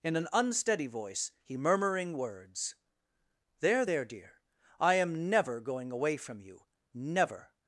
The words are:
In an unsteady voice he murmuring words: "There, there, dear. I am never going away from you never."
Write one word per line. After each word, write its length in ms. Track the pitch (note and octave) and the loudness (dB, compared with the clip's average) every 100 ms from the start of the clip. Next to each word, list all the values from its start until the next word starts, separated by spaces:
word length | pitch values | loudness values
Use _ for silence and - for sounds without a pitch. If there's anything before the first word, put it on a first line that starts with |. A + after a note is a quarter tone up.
In 120 | E3 | 0
an 120 | E3 E3+ | 0 2
unsteady 540 | A3 B3 A3+ - G3+ C3+ | 2 2 0 0 0 -2
voice 440 | A2+ G2+ F#2+ - _ | -6 -6 -6 -6 _
he 140 | _ C3 | _ -2
murmuring 600 | D3 G3 G3 F#3+ F3 D3+ | 2 4 2 0 -4 -4
words: 580 | B2 G2 F#2+ F#2 - - _ _ _ _ _ _ _ _ | -6 -8 -14 -8 -8 -10 _ _ _ _ _ _ _ _
"There, 260 | E3 B3 | 2 2
there, 220 | A3+ D#3 | 2 0
dear. 300 | A2+ A2 F2+ _ _ _ _ _ | -2 -10 -16 _ _ _ _ _
I 160 | E3+ | 4
am 340 | F#3 F3 D#3+ F3 | 4 2 0 2
never 320 | A3 C#3 A#2 | 2 2 -4
going 300 | A#2 C3 B2+ | -4 -6 -4
away 260 | B2 D3+ D3 | 0 0 0
from 240 | - G#2+ | -8 -14
you 260 | F#2+ F#2 _ _ _ | -16 -20 _ _ _
never." 580 | A#2+ C#3 F3+ D#3+ F#2 - _ | -10 -2 2 2 0 -16 _